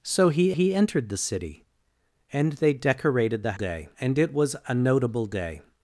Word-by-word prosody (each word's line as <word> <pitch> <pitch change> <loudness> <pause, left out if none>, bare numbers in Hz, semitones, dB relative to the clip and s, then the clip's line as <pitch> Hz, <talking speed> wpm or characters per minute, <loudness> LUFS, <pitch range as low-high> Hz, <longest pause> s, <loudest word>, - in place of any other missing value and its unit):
So 185 -2 +4
he 180 +4 +2
he 185 +2 +1
entered 175 - +1
the 100 - -5
city, 90 -4 -5 0.7
and 145 +2 0
they 150 +1 +3
decorated 130 -4 0
the 115 -3 -3
day 85 -6 -7
and 130 +2 0
it 160 0 +3
was 145 0 0
a 125 - -2
notable 125 -2 +1
day. 85 -7 -7
130 Hz, 175 wpm, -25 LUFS, 110-150 Hz, 0.7 s, So